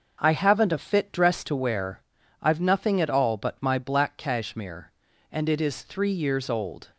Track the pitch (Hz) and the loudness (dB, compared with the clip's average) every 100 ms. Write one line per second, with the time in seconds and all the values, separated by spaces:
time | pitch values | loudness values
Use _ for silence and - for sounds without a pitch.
0 | _ - 156 156 196 208 208 156 - 208 | _ 0 0 4 2 4 2 0 0 0
1 | - - 175 175 - 127 127 107 95 95 | 0 2 2 2 -4 -2 0 -2 -4 -8
2 | _ _ _ _ 151 160 180 190 214 196 | _ _ _ _ 0 0 2 2 2 0
3 | 160 135 123 110 160 - 135 131 131 139 | 2 2 2 0 -4 -4 -2 -2 0 0
4 | 143 - 151 120 110 117 98 85 78 _ | 0 -4 -4 -4 -4 -8 -8 -10 -14 _
5 | _ _ _ 151 156 151 151 - - - | _ _ _ -4 -2 0 -2 -4 -12 -2
6 | 202 190 147 135 131 117 95 76 - | -2 0 0 -2 -2 -4 -4 -10 -18